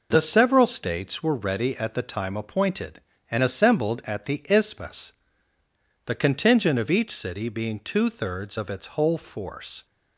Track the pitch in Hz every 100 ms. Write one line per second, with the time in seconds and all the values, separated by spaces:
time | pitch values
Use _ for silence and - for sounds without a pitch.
0 | _ 92 - 214 240 262 247 - 92 85
1 | 98 - 160 135 98 98 127 120 113 -
2 | 120 107 95 104 - 185 196 185 80 -
3 | _ _ _ 117 127 - 226 202 107 117
4 | - 104 - 143 - 208 214 - 85 -
5 | - _ _ _ _ _ _ _ _ _
6 | - 117 143 135 220 240 175 127 107 190
7 | 226 - 95 90 117 107 113 107 - 208
8 | 233 - 98 92 101 - 101 98 - -
9 | 151 170 - - 92 - - - _ _
10 | _